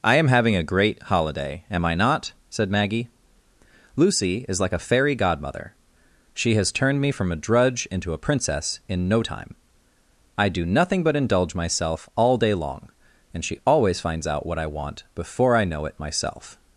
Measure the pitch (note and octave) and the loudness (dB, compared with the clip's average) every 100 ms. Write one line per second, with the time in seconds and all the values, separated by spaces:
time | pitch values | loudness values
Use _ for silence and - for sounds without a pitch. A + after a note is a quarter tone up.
0 | A2 C#3 D3+ B2 A#2 G2 D#2 F#2+ G#2+ - | 4 4 6 4 4 2 2 2 2 0
1 | - F#2 D#2 C#2+ C#2 D2+ _ F2 E2+ E2 | 0 0 0 -4 -6 -8 _ -2 0 2
2 | A2+ D#3 - _ _ - G2+ G#2 G#2 A2+ | 2 0 -4 _ _ -4 -2 0 0 -4
3 | A#2+ _ _ _ _ _ _ _ _ - | -8 _ _ _ _ _ _ _ _ 2
4 | F3+ - F#2+ G2 C3 F#2 F#2 F2 - B2 | 2 4 -2 -2 -4 -2 0 -2 0 2
5 | D3 B2+ F#2+ D#2 C#2 - - _ _ _ | 2 0 0 0 -6 -10 -14 _ _ _
6 | _ _ _ - A#2 A2 F#2 - C3+ C#3 | _ _ _ -4 0 2 0 0 0 2
7 | C#3 - F#2 D#2+ F2+ A#2+ B2+ B2 - F#2 | -2 -2 -2 -2 2 4 4 0 -6 -6
8 | F2 D#2 - C#3+ - D2 - - - F2+ | -4 -4 -2 -2 -2 -4 -6 -10 -6 -2
9 | F2+ A2+ - - - - _ _ _ _ | 0 0 -2 -8 -14 -20 _ _ _ _
10 | _ _ _ - G2+ F2+ E2+ A2+ F3+ F#3+ | _ _ _ -2 0 0 0 2 2 2
11 | D#3+ D3 B2 F#2+ F2 F2+ E2+ - E2 D#2+ | 0 0 2 2 2 -2 -4 -2 -2 -4
12 | - - A#2+ B2 A2+ G2 D2 C2 - _ | -6 2 2 4 2 0 -4 -8 -16 _
13 | _ _ _ F2 - - - D3+ G#2 F2 | _ _ _ -10 -8 -2 2 4 4 2
14 | F2 E2 D#2 D2+ - D#2+ D#2 D2 C#2+ - | -2 -4 -4 -4 -4 -4 -4 -6 -8 -10
15 | - - F2 - B2+ A#2 F#2+ D2+ D2+ - | -14 -12 -10 0 2 4 2 -2 -6 -8
16 | D2+ - - - - - _ | -8 -6 -6 -10 -20 -20 _